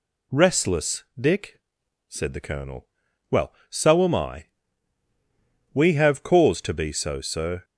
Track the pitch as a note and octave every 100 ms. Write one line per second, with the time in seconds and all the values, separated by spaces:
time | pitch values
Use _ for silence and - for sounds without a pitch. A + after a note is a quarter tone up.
0 | _ _ _ C3 F3+ - - E2+ - -
1 | _ - C3 G3 - _ _ _ _ _
2 | _ - D2 C2 - D2 C2+ C2 _ _
3 | _ _ _ A#2 C#2+ _ _ - D#3 E3
4 | F#3 A2+ C2+ B1+ - _ _ _ _ _
5 | _ _ _ _ _ _ _ C3 E3+ D3
6 | D3+ C#3+ - F3+ C#3+ E2+ - E2 D#2 -
7 | D#2 C#2 - D#2+ E2 F2+ _